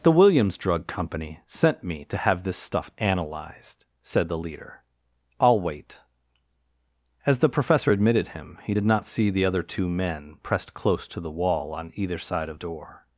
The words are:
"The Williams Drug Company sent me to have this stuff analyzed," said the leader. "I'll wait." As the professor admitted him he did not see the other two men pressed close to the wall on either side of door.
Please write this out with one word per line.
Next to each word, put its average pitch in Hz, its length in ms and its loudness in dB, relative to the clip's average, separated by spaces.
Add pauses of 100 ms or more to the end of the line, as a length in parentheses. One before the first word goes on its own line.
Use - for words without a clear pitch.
"The 170 80 8
Williams 160 460 6
Drug 85 300 0
Company 78 580 -6
sent - 380 0
me 78 220 -6
to - 120 -6
have 95 240 0
this 92 160 -4
stuff - 400 -4
analyzed," 82 880 -4 (160)
said 87 280 0
the 85 80 -2
leader. 82 460 -10 (560)
"I'll 123 200 6
wait." 80 400 -6 (1200)
As 139 140 2
the 139 120 4
professor 139 420 2
admitted 104 380 4
him 80 340 -12
he 104 100 -2
did 101 140 0
not 107 200 2
see 107 240 0
the 95 140 0
other 92 180 0
two 90 280 -4
men 80 520 -4
pressed - 320 -4
close 92 360 0
to - 100 -10
the 80 120 -8
wall 80 420 -2
on 82 220 -10
either 90 220 -4
side 82 300 -4
of 78 120 -12
door. 78 520 -12 (120)